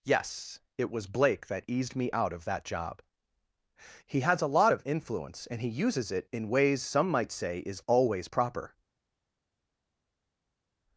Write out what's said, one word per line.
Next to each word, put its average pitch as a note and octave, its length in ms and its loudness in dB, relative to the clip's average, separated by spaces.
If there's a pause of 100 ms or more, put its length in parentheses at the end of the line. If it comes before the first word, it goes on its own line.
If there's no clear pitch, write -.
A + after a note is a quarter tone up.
"Yes, - 560 -2 (180)
it B2 120 0
was A2 180 -4
Blake A#2 400 2
that F#2+ 200 -4
eased B2 280 -2
me B2+ 160 -2
out G2+ 220 0
of E2+ 120 -12
that F#2+ 180 -4
job. E2+ 380 -6 (1040)
He C#3 160 -2
has E3+ 200 2
a D#3+ 60 0
lot E3+ 260 6
of A2 140 0
influence A#2 600 -4
and A#2 140 -6
he B2 80 -2
uses C3+ 420 -2
it F#2 200 -2
in A2 180 -6
ways C#3 320 4
some E3 280 2
might B2 220 0
say F2 280 -4
is F#2+ 280 -8
always A#2 400 4
proper. - 520 -2 (2250)